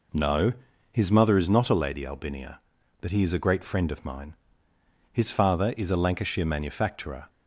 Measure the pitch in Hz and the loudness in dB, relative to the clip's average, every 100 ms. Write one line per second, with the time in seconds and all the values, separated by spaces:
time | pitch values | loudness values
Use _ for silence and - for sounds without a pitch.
0 | _ 76 73 73 104 120 _ _ _ 117 | _ -2 0 2 0 -2 _ _ _ -2
1 | 92 107 110 98 87 110 123 98 69 69 | 4 6 6 4 4 2 4 0 0 -4
2 | 67 69 73 69 65 - _ _ _ _ | -8 -8 -8 -8 -12 -16 _ _ _ _
3 | 82 101 90 85 92 92 - 95 85 71 | -4 0 2 0 0 0 0 -2 -2 -4
4 | 69 67 73 - _ _ _ _ _ _ | -10 -12 -14 -18 _ _ _ _ _ _
5 | _ - 113 - 98 87 101 - 92 87 | _ -4 -2 2 2 2 0 -2 -2 0
6 | 90 90 98 - 80 76 73 - 107 - | 0 0 -4 -2 -2 -2 -6 -4 -4 -4
7 | 80 67 - _ | -12 -12 -16 _